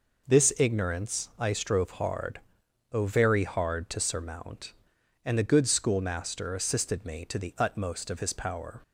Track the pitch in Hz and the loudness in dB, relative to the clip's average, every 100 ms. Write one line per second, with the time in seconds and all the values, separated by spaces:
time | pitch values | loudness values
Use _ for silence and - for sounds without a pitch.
0 | _ _ - 131 - - 127 110 90 87 | _ _ 6 6 6 2 2 2 0 -2
1 | 107 - - - 113 101 - 98 90 - | -4 -6 -8 -4 -2 -2 2 2 0 -2
2 | 101 92 - - _ _ _ _ _ 117 | -4 -4 -6 -10 _ _ _ _ _ -2
3 | 104 117 113 107 90 - 85 85 82 - | 2 4 6 4 2 -2 -2 -2 -6 -4
4 | - 82 82 82 - 113 - _ _ _ | -4 -4 -8 -12 -12 -14 -16 _ _ _
5 | _ _ - 117 107 151 131 - 120 95 | _ _ -2 0 6 6 6 0 2 0
6 | 95 85 - - 90 95 - 120 - 95 | 0 -4 -6 -8 -6 -4 -2 -2 -2 -4
7 | 95 78 85 107 90 - 123 - 92 82 | -6 -10 -6 -6 -6 -2 -2 -2 -6 -6
8 | - 92 98 - 90 87 80 - _ | -8 -6 -6 -4 -6 -6 -10 -14 _